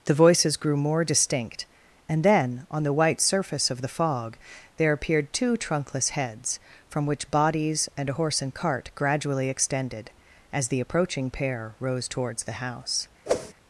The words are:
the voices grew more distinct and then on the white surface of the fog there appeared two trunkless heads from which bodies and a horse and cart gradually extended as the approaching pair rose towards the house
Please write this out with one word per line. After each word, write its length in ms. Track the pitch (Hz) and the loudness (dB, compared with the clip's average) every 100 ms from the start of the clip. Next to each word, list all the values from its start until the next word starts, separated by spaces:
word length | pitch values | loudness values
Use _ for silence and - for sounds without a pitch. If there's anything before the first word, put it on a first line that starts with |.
the 100 | - | 0
voices 420 | 147 165 175 156 147 | 8 8 8 2 0
grew 200 | 151 143 | 0 0
more 260 | 147 160 | 0 0
distinct 640 | 160 147 - 139 110 - - _ _ _ - | 2 2 2 -2 -4 -10 -14 _ _ _ -2
and 140 | 156 | 2
then 420 | 180 208 127 123 156 | 6 6 2 -4 -6
on 100 | 151 | -2
the 100 | 147 | 0
white 280 | 143 160 139 | 4 2 4
surface 480 | - 196 185 147 - | 2 2 -2 -2 -2
of 120 | 123 | -2
the 60 | 127 | -6
fog 480 | - 165 127 113 113 - - - - | 0 0 0 -6 -12 -20 -20 -20 0
there 160 | 156 | 2
appeared 380 | 147 - 156 143 | 2 2 2 2
two 240 | - 247 233 | -2 0 0
trunkless 520 | - 151 135 135 - | 0 -4 -2 -4 -2
heads 500 | 151 127 113 123 - - - _ | -2 -4 -4 -8 -8 -10 -20 _
from 180 | 156 | -2
which 260 | 147 147 - | -2 -2 0
bodies 560 | 151 156 160 156 156 - | 2 4 2 -2 -2 -4
and 140 | - 139 | -4 -4
a 40 | |
horse 300 | 131 160 - | -2 -2 -2
and 120 | 135 | -4
cart 380 | - 175 123 - | -4 -2 -2 -6
gradually 540 | - 143 147 143 135 131 | -2 0 0 0 -2 -2
extended 600 | 131 - 135 127 110 107 - - - _ | -2 -2 -2 -4 -8 -14 -20 -20 -20 _
as 160 | 131 123 | -4 0
the 120 | 131 | -2
approaching 520 | 123 165 180 - 131 | 0 0 0 -2 -4
pair 420 | - 139 123 110 - | -2 -4 -4 -8 -6
rose 280 | 131 127 120 | -4 -4 -4
towards 360 | - 123 117 | -4 -4 -6
the 200 | - 120 | -8 -8
house 440 | 123 120 - - - _ - - - - | -8 -8 -6 -6 -6 _ -2 -2 -2 -18